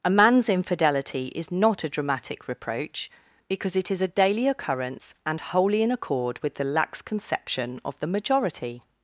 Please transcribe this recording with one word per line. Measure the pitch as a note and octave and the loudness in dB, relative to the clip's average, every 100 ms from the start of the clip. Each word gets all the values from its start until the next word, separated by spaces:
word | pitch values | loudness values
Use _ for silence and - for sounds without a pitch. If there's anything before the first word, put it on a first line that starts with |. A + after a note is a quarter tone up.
A | F3+ | 4
man's | G3+ G#3+ B3+ A#3 | 6 8 6 6
infidelity | F#3 - B2+ D#3 C#3 - C3 C3 | 2 0 2 4 2 -2 -6 -6
is | - E3 | -6 -6
not | F3+ A3 G3+ | 2 2 2
a | D3+ | -4
dramatic | - C#3+ C3+ - - - | -4 -2 -2 -4 -8 -8
reproach | B2 - A#2 D3+ - - - _ _ _ | -8 -4 -6 -6 -10 -12 -16 _ _ _
because | F#3+ G3 | -4 0
it | F#3 F3+ | 0 0
is | F#3 | -2
a | F#3 | 0
daily | G3 G3 G#3+ C4 | 4 2 4 0
occurrence | C4+ - C3 B2+ C3 - - - | 0 -2 -2 -2 -6 -12 -8 -4
and | D#3 | -4
wholly | - F#3 F#3+ G#3+ | 0 2 4 2
in | A3+ | 2
accord | B3+ - C3+ B2 A#2+ | 0 -2 0 0 -2
with | D3 | -6
the | - | -2
lax | C#3 D3+ - - | -2 0 -2 -6
conception | - G#3+ - - - - A#2+ B2 | -6 -6 -4 -6 -4 -6 -4 -6
of | - - | -8 -6
the | D#3+ | -4
majority. | G3 - C4+ G#3+ - A#2+ A#2+ _ _ | -4 0 0 0 -4 -10 -10 _ _